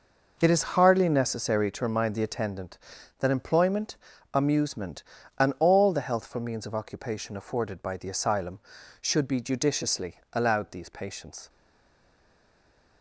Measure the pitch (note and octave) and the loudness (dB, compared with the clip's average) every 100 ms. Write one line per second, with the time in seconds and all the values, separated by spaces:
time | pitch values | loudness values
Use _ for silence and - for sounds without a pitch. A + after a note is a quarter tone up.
0 | _ _ _ _ E3 E3 - - F#3 F#3+ | _ _ _ _ 2 2 0 6 6 6
1 | F3+ C#3+ B2+ A#2 - G#2+ G#2 - A#2 A2 | 4 4 2 -2 0 2 2 0 -2 0
2 | A2+ G#2 A2 - G#2+ G2 F#2 - - - | 0 0 -4 -2 -4 -4 -10 -14 -20 -20
3 | - _ C3 C3 - E3 F#3 G3+ G#3+ - | -20 _ 0 0 2 2 2 0 -6 -12
4 | - - _ C#3 C#3+ D3 D3 - F#2 - | -20 -20 _ 0 2 2 0 -4 -8 -8
5 | - - - _ C3+ - E3 G3 G3+ D3+ | -18 -20 -20 _ 0 4 4 6 4 2
6 | C3 A#2 - B2 A#2 A2+ G#2 A2 G#2+ G#2 | -2 -6 -4 -8 -6 -6 -6 -6 -8 -10
7 | B2 G#2+ - G2+ - B2 G#2+ F#2 G2 F#2+ | -8 -8 -8 -12 -6 -4 -4 -4 -6 -6
8 | F#2 - A#2 G#2 F2 F#2+ - - - - | -6 -4 0 0 -2 -10 -18 -20 -20 -10
9 | - D#3+ C3+ C3 A#2 B2+ D3 C#3 A#2 - | -2 -2 0 -4 -2 0 0 0 -4 -4
10 | F2+ - _ A#2+ A#2 G#2+ G2 F#2+ E2 - | -6 -10 _ 0 2 2 -2 -12 -14 -10
11 | G2 - D#2 - - _ _ _ _ _ | -10 -10 -14 -18 -20 _ _ _ _ _
12 | _ _ _ _ _ _ _ _ _ _ | _ _ _ _ _ _ _ _ _ _